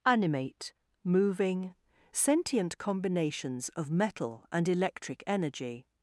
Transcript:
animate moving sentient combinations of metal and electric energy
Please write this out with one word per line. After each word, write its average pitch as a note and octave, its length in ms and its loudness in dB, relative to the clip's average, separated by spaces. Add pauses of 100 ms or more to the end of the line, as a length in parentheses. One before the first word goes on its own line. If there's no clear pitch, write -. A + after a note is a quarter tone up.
animate E3+ 680 2 (300)
moving F#3 720 2 (380)
sentient C#4 640 2
combinations E3+ 1000 -2
of D3 160 -4
metal E3 580 -2
and E3+ 200 0
electric F3+ 580 -4
energy C#3 640 -6 (140)